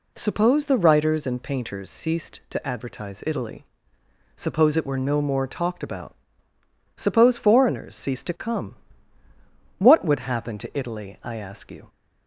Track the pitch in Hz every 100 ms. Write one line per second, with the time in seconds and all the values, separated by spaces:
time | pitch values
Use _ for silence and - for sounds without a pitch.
0 | _ - 214 - 220 294 285 254 170 151
1 | 156 156 135 123 - 135 117 98 95 -
2 | 160 165 - - _ - 139 123 120 -
3 | 104 98 - 135 113 - _ _ _ _
4 | _ _ _ - 160 160 156 156 139 135
5 | 135 147 147 135 131 - 175 - 113 95
6 | 80 _ _ _ _ _ _ _ _ -
7 | 208 226 247 240 208 240 247 123 - -
8 | - 127 - - 233 220 101 - _ -
9 | _ _ - - - _ _ _ 208 311
10 | 147 143 127 120 - 107 - 143 123 110
11 | 98 - 120 113 98 101 - 82 - _
12 | _ _